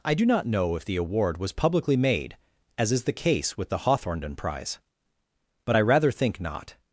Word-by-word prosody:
I 150 Hz, 0 st, +2 dB
do 225 Hz, -, +2 dB
not 235 Hz, -, +3 dB
know 95 Hz, -7 st, 0 dB
if 80 Hz, -, -8 dB
the 100 Hz, -, -4 dB
award 90 Hz, -1 st, -1 dB
was 95 Hz, +1 st, -4 dB
publicly 160 Hz, -, +2 dB
made, 130 Hz, -2 st, +1 dB, 0.4 s
as 115 Hz, -1 st, +1 dB
is 130 Hz, -1 st, +1 dB
the -, -, -1 dB
case -, -, 0 dB
with -, -, -7 dB
the -, -, -2 dB
Hawthornden 75 Hz, -4 st, -1 dB
prize; -, -, -6 dB, 0.8 s
but 120 Hz, -2 st, +3 dB
I 110 Hz, -, +7 dB
rather 140 Hz, +5 st, +5 dB
think 115 Hz, -7 st, -1 dB
not. 80 Hz, -4 st, -9 dB
110 Hz, 200 wpm, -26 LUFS, 90-140 Hz, 0.8 s, I